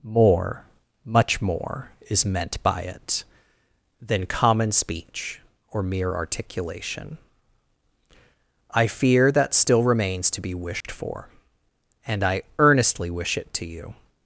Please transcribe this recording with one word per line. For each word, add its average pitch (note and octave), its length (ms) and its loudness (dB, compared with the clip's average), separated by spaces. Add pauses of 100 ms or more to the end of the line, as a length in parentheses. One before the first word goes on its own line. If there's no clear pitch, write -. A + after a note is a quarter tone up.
More, G#2 600 4 (400)
much A2+ 360 2
more - 500 -6 (180)
is - 160 0
meant F#2 380 -4
by F2+ 180 0
it, - 420 -8 (760)
than G#2 240 -2
common A2 460 2
speech - 720 -6 (300)
or G#2 120 -4
mere F#2 320 -2
articulation. - 1040 -8 (1500)
I A#2 160 2
fear B2+ 440 4
that C#3+ 220 2
still A#2+ 300 4
remains G2 480 0
to - 100 -8
be F2+ 140 -6
wished F2 360 -8
for, - 380 -10 (800)
and G#2 160 -2
I F#2+ 180 0 (160)
earnestly C3+ 520 4
wish E2+ 280 -4
it - 180 -10
to F2+ 100 -6
you. E2 280 -12 (320)